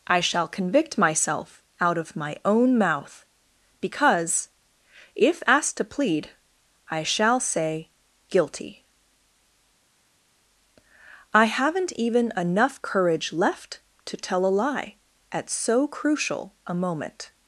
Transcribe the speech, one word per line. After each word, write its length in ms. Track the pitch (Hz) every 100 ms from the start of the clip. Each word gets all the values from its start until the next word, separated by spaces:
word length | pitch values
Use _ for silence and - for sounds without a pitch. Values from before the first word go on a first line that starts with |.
| -
I 120 | 180
shall 280 | 170 175 160
convict 500 | - 180 262 320 -
myself 640 | 165 160 - 151 - - _ _
out 180 | 175 170
of 180 | 160
my 200 | - 147 -
own 340 | - 214 254 247
mouth, 480 | 185 143 - - _ _ _ _ _ _
because, 680 | 190 - 294 180 165 - - _ _ _ _ - -
if 280 | - 254 359 -
asked 300 | 269 - -
to 80 |
plead, 460 | 214 - 262 151 - _ _ _ _ _ -
I 140 | 160
shall 360 | 156 - 214 247
say 520 | - - 160 160 165 _ _ _ _
'Guilty/ 560 | 185 143 - - - _ _ _ _ _ _ _ _ _ _ _ _ _ _ _ _ _ _ _ _ _ _ - - -
I 120 | 214
haven't 460 | 220 220 277 370 370
even 400 | - 233 233 233 -
enough 440 | 175 180 262 -
courage 520 | - 196 175 160 -
left 480 | 156 220 - - - _ _
to 120 | - -
tell 280 | - 180
a 80 | 190
lie 440 | 196 262 247 - _ _ _ _
at 180 | 170 -
so 380 | - - 233 285
crucial 680 | - 294 294 - - 196 _
a 80 | -
moment." 580 | 175 180 160 104 - - _